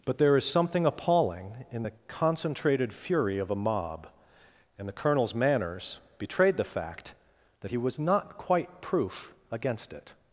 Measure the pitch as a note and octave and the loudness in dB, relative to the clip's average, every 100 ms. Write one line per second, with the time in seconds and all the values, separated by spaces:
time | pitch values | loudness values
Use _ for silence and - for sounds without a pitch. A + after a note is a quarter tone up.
0 | - B2+ D3 C#3 - F3 F3 F3+ D#3+ - | -4 4 6 6 4 2 2 2 0 0
1 | - E3+ A2+ F2 F#2+ A#2 - A#2 A2+ - | 2 4 4 -2 -10 -12 -10 -6 -6 -8
2 | - - D#3+ E3 E3 C3+ D3+ C3+ B2 G2+ | -18 0 0 0 -4 0 2 2 0 -4
3 | - E3+ G#2 G2 F#2 G2+ G#2+ G#2 E2+ D#2+ | -2 0 2 0 0 0 0 0 -4 -8
4 | - _ _ _ - _ _ - G2 - | -14 _ _ _ -20 _ _ -12 -10 -2
5 | D3+ C#3+ A2+ A#2 C3 C3+ F2 F2+ - - | 0 2 0 2 2 2 0 -6 -10 -12
6 | _ _ G#2 - F#3+ D#3+ G2+ G2 E2 E2+ | _ _ -6 4 4 4 -2 -4 -6 -10
7 | - - _ _ _ _ G2 A#2+ B2+ C#3 | -18 -20 _ _ _ _ -6 -2 -2 -2
8 | D#3 G3+ - - - F3+ E3+ - - F3 | 0 0 -2 -16 0 0 0 -12 -2 0
9 | G2 - - - _ A2+ C3+ A2 - D2+ | 0 -4 -16 -20 _ -4 -4 -4 -8 -14
10 | - - _ | -16 -20 _